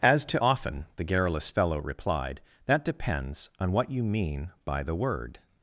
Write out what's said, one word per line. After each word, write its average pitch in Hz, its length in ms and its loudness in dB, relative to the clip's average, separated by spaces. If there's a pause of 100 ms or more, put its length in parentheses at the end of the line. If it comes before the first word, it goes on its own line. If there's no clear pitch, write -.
"As 139 240 6
to - 160 0
'often,'" 117 460 0 (120)
the 92 60 -4
garrulous 90 480 2
fellow 85 280 2
replied, 71 640 -4 (260)
"that 151 180 2
depends 73 640 -4 (100)
on 92 140 0
what 123 180 0
you 127 120 -2
mean 90 480 -2 (140)
by 71 180 -2
the 78 120 -2
word. 82 440 -6 (240)